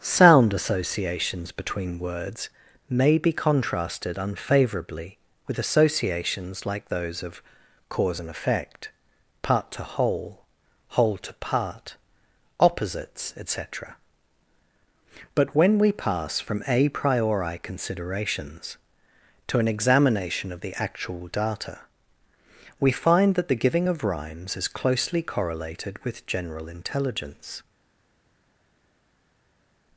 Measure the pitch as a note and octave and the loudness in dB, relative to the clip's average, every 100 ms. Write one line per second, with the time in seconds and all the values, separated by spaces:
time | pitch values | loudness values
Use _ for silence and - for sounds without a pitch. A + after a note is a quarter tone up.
0 | - - F3+ D3+ A2+ G2 - G2 F2+ - | -4 8 10 10 8 2 -2 -2 -2 -4
1 | F2+ F2 - F#2 E2+ - - - F#2 F2 | -4 -4 -4 -6 -8 -10 -6 -6 -6 -4
2 | F2 F2 F#2 A2 - _ _ _ _ B2 | -6 -4 -8 -10 -14 _ _ _ _ 2
3 | C#3 D#3 E3 D#3+ D#3 D3 A#2 F#2 E2+ - | 4 4 2 2 2 2 2 -2 -4 -6
4 | - F#2 G2 F#2+ - C#3 B2 G2+ - D#2+ | -6 -4 -4 -6 2 4 4 0 -6 -10
5 | E2+ - _ _ - A#2 - D#3+ D#3 - | -10 -16 _ _ -8 -4 0 4 4 2
6 | G2+ F2 E2+ - F#2 F#2+ G#2 G2+ _ F2+ | -2 -2 -4 -6 -8 -8 -6 -6 _ -4
7 | E2+ E2+ F2 - _ _ _ _ _ - | -4 -6 -10 -12 _ _ _ _ _ 0
8 | F#2+ E2+ E2 D#2+ - G#2 - - - _ | 0 -2 -8 -4 0 0 -2 -14 -18 _
9 | _ _ _ _ - A#2+ - - - - | _ _ _ _ 0 0 0 -12 -8 -2
10 | B2 F2 F2 - _ _ _ _ _ - | 0 0 -6 -14 _ _ _ _ _ 2
11 | A2 G2 - - - B2+ G2 G2+ - - | 2 0 -10 -12 -2 -2 -2 -8 -18 -20
12 | _ _ _ _ _ - E3+ - G2 E2+ | _ _ _ _ _ 4 4 4 -4 -4
13 | - - - - F2 - E2 - - - | -8 -12 -12 -10 -8 -8 -8 -12 -14 -18
14 | _ _ _ _ _ _ _ _ _ _ | _ _ _ _ _ _ _ _ _ _
15 | _ - - - C#3+ D3 F#3 G#3+ G#3 G3+ | _ -20 -4 0 2 4 6 6 4 2
16 | - F2 D#2 - - G#2+ G#2+ B2 C#3+ - | 0 0 -2 -6 -4 -6 0 2 2 2
17 | C#3+ B2 A2 G#2 E2+ E2+ - F#2 - F2+ | 0 2 2 0 -2 -6 -10 -10 -8 -6
18 | F2 F#2+ G#2 - D2 D#2 - - _ _ | -6 -4 -4 -6 -8 -12 -16 -16 _ _
19 | _ _ _ _ - B2 A2+ G#2+ B2+ C3 | _ _ _ _ -2 0 0 0 4 6
20 | C#3+ G#2+ F2+ - F#2+ F2+ G2 - G2 - | 6 4 -2 -6 -8 -8 -8 -6 -6 -6
21 | - F2+ F2 G#2 A2 G#2+ - - - _ | -8 -8 -6 -2 -2 -4 -8 -12 -20 _
22 | _ _ _ _ _ - - _ C#3 - | _ _ _ _ _ -20 -20 _ 0 4
23 | E3 F3 G3+ F#3 - A#2+ B2+ E3+ F3+ E3 | 4 6 6 2 0 2 2 2 0 0
24 | G#2 D#2+ D#2 E2 F2+ - - - C3 B2+ | -2 -2 -6 -10 -10 -6 -8 -2 0 0
25 | - E3+ D#3+ - F2 E2 D#2+ E2 G2+ G2 | -2 -4 -4 -4 -2 -4 -6 -8 -10 -8
26 | B2 - - F#2 F2 D#2+ D#2+ E2+ - C#3+ | -8 -8 -8 -6 -6 -8 -10 -10 -6 -4
27 | C3+ G#2+ C#2+ - - - _ _ _ _ | -4 -6 -10 -14 -16 -18 _ _ _ _
28 | _ _ _ _ _ _ _ _ _ _ | _ _ _ _ _ _ _ _ _ _
29 | _ _ _ _ _ _ _ _ _ | _ _ _ _ _ _ _ _ _